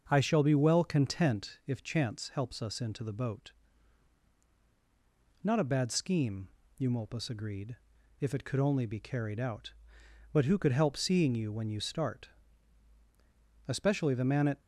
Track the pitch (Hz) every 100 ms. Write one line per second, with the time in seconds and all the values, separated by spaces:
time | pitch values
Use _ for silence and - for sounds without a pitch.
0 | - 143 127 160 147 147 156 170 160 151
1 | 135 - 165 104 - - - 131 - 165
2 | 120 147 - - 123 - 110 - 120 104
3 | 110 104 123 98 - _ _ _ _ _
4 | _ _ _ _ _ _ _ _ _ _
5 | _ _ _ _ 190 226 139 131 120 -
6 | - 180 123 95 95 _ _ - 127 120
7 | 110 117 - 110 107 98 107 123 _ _
8 | _ _ 139 135 - 131 139 139 117 107
9 | - 127 110 104 127 104 - - - -
10 | - - - 151 131 202 151 127 151 -
11 | - 185 147 117 110 107 110 107 - -
12 | 139 - - _ _ _ _ _ _ -
13 | _ _ _ _ _ _ - 123 196 202
14 | 156 123 127 143 143 139